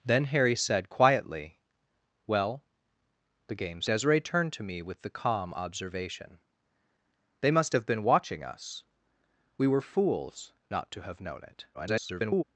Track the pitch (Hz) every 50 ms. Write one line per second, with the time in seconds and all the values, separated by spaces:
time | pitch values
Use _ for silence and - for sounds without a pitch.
0 | _ 120 117 131 147 135 147 147 127 120 120 - - - 113 95 92 - - -
1 | 127 131 139 117 - - 80 78 73 80 _ _ _ _ _ _ _ _ _ _
2 | _ _ _ _ _ - 107 101 98 104 123 139 _ _ _ _ _ _ _ _
3 | _ _ _ _ _ _ _ _ _ - 113 - 98 87 85 85 - - 110 110
4 | 117 147 151 156 151 - - 175 170 160 - - 107 95 90 87 85 90 90 _
5 | - 101 _ - - 123 113 101 92 90 80 78 90 87 87 - 95 92 87 92
6 | 92 87 - - - - - _ _ _ _ _ _ _ _ _ _ _ _ _
7 | _ _ _ _ _ _ _ _ - 139 156 160 156 - - 127 110 - 117 110
8 | 104 113 139 175 - - 92 78 71 64 - - - - - - _ _ _ _
9 | _ _ _ _ _ _ _ _ _ _ _ - 135 135 131 139 - - - 196
10 | 202 175 113 80 69 65 - - - - _ _ _ _ 101 90 - _ - 101
11 | 80 95 90 - 98 82 69 - - - - - - _ _ - - 92 110 -
12 | - - 92 90 110 107 101 190 - _ _